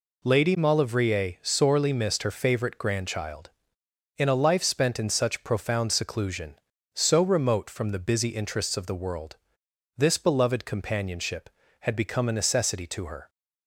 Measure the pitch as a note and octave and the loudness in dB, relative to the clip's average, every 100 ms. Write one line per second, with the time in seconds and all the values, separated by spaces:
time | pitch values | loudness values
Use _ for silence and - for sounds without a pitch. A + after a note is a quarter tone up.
0 | _ _ B2 C3+ D3+ F3+ D3+ D#3 C3 B2 | _ _ 4 4 6 2 4 4 2 2
1 | A#2 G#2 F#2+ E2+ - - C#3+ C#3+ C#3+ C3 | 2 2 -2 -6 -4 2 4 4 2 0
2 | G#2+ - G#2+ - C3 B2 A#2+ - A2 G2 | 0 -2 -4 0 0 2 -2 -4 -4 -2
3 | F#2 F#2 D#2 D2 - _ _ _ _ _ | -4 -6 -8 -12 -18 _ _ _ _ _
4 | _ - C#3 B2+ D3+ F3+ - - B2+ A#2 | _ -2 0 4 2 2 0 0 0 0
5 | G#2+ - A#2 - - A2+ - A#2 A2+ - | -2 0 0 -2 -2 -2 0 -2 0 -2
6 | - - G2 F2+ D#2 - _ _ _ - | -2 -4 -4 -4 -10 -14 _ _ _ -4
7 | - D#3 F#3 F3+ B2+ G#2+ - - A2 G2 | 2 4 4 2 4 0 -2 -6 -4 -2
8 | F2 A#2 A#2 A2 G#2 A2 - - F#2 F#2+ | 0 0 0 -4 -4 -4 -4 -4 -6 -6
9 | F#2 E2+ D#2 - _ _ _ _ _ - | -4 -6 -10 -16 _ _ _ _ _ 0
10 | D3+ - F3 C3+ B2 B2 - G#2 - G#2+ | 2 2 2 4 2 0 -4 -8 -4 -4
11 | F#2+ F2 - E2 - _ _ _ - A2+ | -2 -6 -6 -8 -12 _ _ _ -4 -2
12 | A2+ - A#2+ A2 - B2+ A2+ F2 E2+ - | -2 0 0 0 0 0 0 -4 -8 -8
13 | E2 D2 - _ _ _ | -8 -12 -16 _ _ _